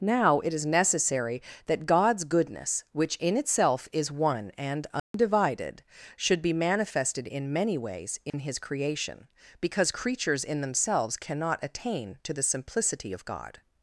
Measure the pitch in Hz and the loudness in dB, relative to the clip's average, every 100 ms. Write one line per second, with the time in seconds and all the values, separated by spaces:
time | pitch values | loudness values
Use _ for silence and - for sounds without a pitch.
0 | 190 247 196 147 165 156 151 160 190 165 | 2 4 6 4 2 -2 2 4 4 2
1 | - 131 117 123 - - - 156 160 170 | 0 0 -2 -4 -10 -12 -2 -2 4 6
2 | 214 220 151 170 160 85 - - - 147 | 6 2 2 2 2 -2 -4 -4 -4 -2
3 | 160 - 170 226 294 - 170 127 - 156 | 0 0 0 2 0 2 4 2 -2 -2
4 | 143 143 156 120 101 - 139 147 147 147 | -2 0 2 2 -4 -8 -4 -4 -4 -6
5 | _ 208 226 208 175 117 78 - _ - | _ 0 4 4 4 0 -6 -10 _ -20
6 | - - - 180 170 165 170 202 208 147 | -20 -6 0 2 4 2 2 2 0 0
7 | 131 - 120 139 139 151 220 160 113 90 | 0 -4 -6 -6 -2 0 0 0 -4 -6
8 | 87 - - 143 139 127 - 139 143 151 | -8 -8 -6 -6 -6 -8 -6 -2 -2 -2
9 | - 58 - _ - - 175 - 185 - | -6 -8 -20 _ -20 -4 -2 2 0 0
10 | 240 254 - 139 - 151 139 127 - 180 | -4 -2 0 -2 -2 -4 -2 -2 0 0
11 | 113 - - 151 165 160 143 - 240 185 | 0 -4 -6 -4 -2 -2 -4 -6 -4 -4
12 | 104 123 - 143 131 135 - 233 - - | -6 -10 -8 -2 -2 -2 -4 -2 -2 -4
13 | 107 90 - 87 55 - _ _ | -8 -8 -8 -10 -10 -16 _ _